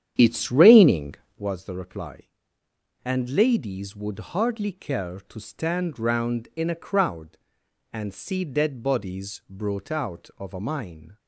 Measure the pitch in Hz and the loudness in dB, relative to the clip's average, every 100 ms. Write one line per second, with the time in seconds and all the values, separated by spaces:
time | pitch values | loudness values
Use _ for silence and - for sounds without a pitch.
0 | _ - 117 - - 127 190 240 170 82 | _ 2 2 2 -2 8 10 12 10 6
1 | 71 - _ _ 101 92 - 92 90 104 | -4 -14 _ _ -6 -6 -8 -10 -8 -10
2 | 78 71 _ _ _ _ _ _ _ _ | -10 -12 _ _ _ _ _ _ _ _
3 | 123 131 123 147 254 226 117 95 98 101 | -4 -4 -2 2 2 2 -2 -8 -8 -6
4 | 104 104 - 185 240 233 208 - - 123 | -8 -8 -8 -4 -4 -4 -8 -8 -6 -4
5 | 90 92 _ 107 - - 160 180 180 135 | -4 -8 _ -14 -14 -6 -4 -2 -4 -2
6 | 117 117 117 120 113 - 165 165 - 196 | -2 0 -2 -4 -6 -6 -4 -4 -2 0
7 | 165 85 80 _ _ _ _ _ _ 113 | 0 -4 -14 _ _ _ _ _ _ -6
8 | 104 - - 185 170 135 156 131 123 131 | -6 -8 -6 -4 -2 -2 -2 -2 -2 -2
9 | 95 92 98 - _ 98 104 101 - 156 | -2 -8 -8 -14 _ -6 -4 -4 -4 -6
10 | 117 87 - _ 98 92 113 151 101 80 | -4 -8 -18 _ -10 -6 -6 -6 -8 -12
11 | 80 101 | -18 -20